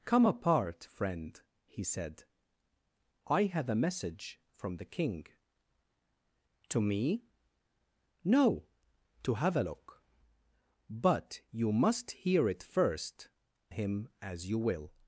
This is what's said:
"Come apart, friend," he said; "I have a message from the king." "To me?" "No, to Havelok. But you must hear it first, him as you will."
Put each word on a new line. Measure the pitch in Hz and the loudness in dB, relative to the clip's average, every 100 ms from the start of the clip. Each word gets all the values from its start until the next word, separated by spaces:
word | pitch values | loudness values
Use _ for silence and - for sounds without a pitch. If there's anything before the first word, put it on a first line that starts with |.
"Come | - 240 | 2 6
apart, | 226 - 170 151 92 - | 6 4 2 2 2 -8
friend," | - - 98 90 80 - _ _ | -20 -4 -4 -2 -8 -12 _ _
he | _ - | _ -8
said; | 95 - 80 80 - _ _ _ _ _ _ _ _ _ - | -6 -4 -6 -10 -20 _ _ _ _ _ _ _ _ _ -2
"I | 151 | 0
have | 196 175 123 | 0 -2 0
a | 110 | 0
message | 160 185 92 85 - - _ | 0 -2 -8 -8 -16 -16 _
from | _ 101 87 | _ -8 -8
the | |
king." | 92 - 156 85 - _ _ _ _ _ _ _ _ _ _ _ _ _ _ | -10 -4 -4 -4 -12 _ _ _ _ _ _ _ _ _ _ _ _ _ _
"To | 120 | 0
me?" | 104 101 131 233 _ _ _ _ _ _ _ _ _ _ | 2 0 0 -2 _ _ _ _ _ _ _ _ _ _
"No, | 170 262 262 85 - _ _ _ _ _ | 2 6 6 2 -6 _ _ _ _ _
to | - | -2
Havelok. | 110 165 165 90 73 - - _ _ _ _ _ _ _ _ - | 0 2 2 -2 -6 -16 -20 _ _ _ _ _ _ _ _ -14
But | 110 180 117 - - _ | 0 2 2 -4 -18 _
you | 113 113 | -2 0
must | 107 175 240 - | 4 2 0 -8
hear | - 185 180 113 | -6 0 2 2
it | 92 | -2
first, | - - 139 78 - - - _ _ _ _ | -4 0 0 0 -8 -14 -20 _ _ _ _
him | - 101 101 117 _ | -6 -4 -4 -8 _
as | 98 90 90 | -10 -10 -4
you | 110 | -2
will." | 113 82 76 _ | -2 -4 -8 _